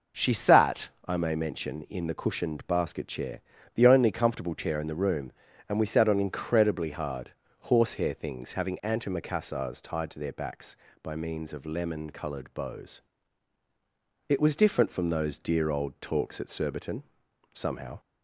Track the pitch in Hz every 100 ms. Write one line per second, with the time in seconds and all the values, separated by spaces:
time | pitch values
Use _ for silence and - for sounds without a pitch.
0 | _ - - 113 - 151 71 - - _
1 | - 90 82 80 80 78 - 73 - 92
2 | 82 80 113 - 82 76 - 87 85 -
3 | - - 67 57 _ - - - 120 131
4 | 117 - 117 113 87 80 92 76 78 78
5 | 98 80 65 _ _ - - 104 107 123
6 | 107 101 98 - - 117 107 87 80 76
7 | 73 64 - _ _ _ - 120 113 -
8 | 82 71 76 64 62 - 90 90 107 113
9 | 107 90 - 87 - 71 65 62 - 82
10 | 80 73 73 - 69 - - - - _
11 | 80 78 82 80 78 76 78 80 85 78
12 | 78 - 76 71 65 - 69 55 50 -
13 | _ _ _ _ _ _ _ _ _ _
14 | _ _ _ 147 151 139 208 - 113 -
15 | 85 82 76 73 - 82 78 73 71 -
16 | - 78 62 - - - 73 71 - 107
17 | - _ _ _ _ - 80 65 64 69
18 | _ _